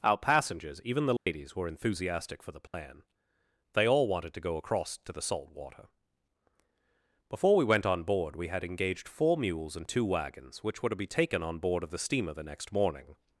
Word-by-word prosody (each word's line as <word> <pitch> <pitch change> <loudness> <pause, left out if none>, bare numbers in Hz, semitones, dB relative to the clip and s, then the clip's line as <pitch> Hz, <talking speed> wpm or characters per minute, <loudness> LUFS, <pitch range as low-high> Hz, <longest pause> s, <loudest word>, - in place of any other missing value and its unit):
Our - - +6
passengers, - - +2
even 135 +5 0
the 130 - +4
ladies, 75 - -3
were 90 -2 -3
enthusiastic 90 0 -3
for - - -12
the - - -17
plan. - - -13 0.7
They 105 +1 +6
all 135 +2 +6
wanted 85 -4 -3
to - - -10
go 80 - -2
across 80 - -2
to - - -10
the - - -10
salt - - -3
water. - - -14 1.4
Before 195 +3 +6
we - - +6
went 110 -5 +5
on 90 -3 +2
board 100 +2 -1
we 85 +1 -6
had 95 +1 -3
engaged 90 +1 -3
four 165 +3 +3
mules 85 - -3
and 85 +1 -11
two 120 +4 +1
wagons, 90 - -4
which 110 +2 -4
were 120 - +2
to 110 - -2
be 100 -2 -5
taken 165 - +2
on 80 +1 -5
board 90 0 0
of 85 - -8
the 85 - -6
steamer 120 - 0
the 80 - -10
next 75 +5 -10
morning. 95 -11 -1
95 Hz, 205 wpm, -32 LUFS, 85-115 Hz, 1.4 s, Our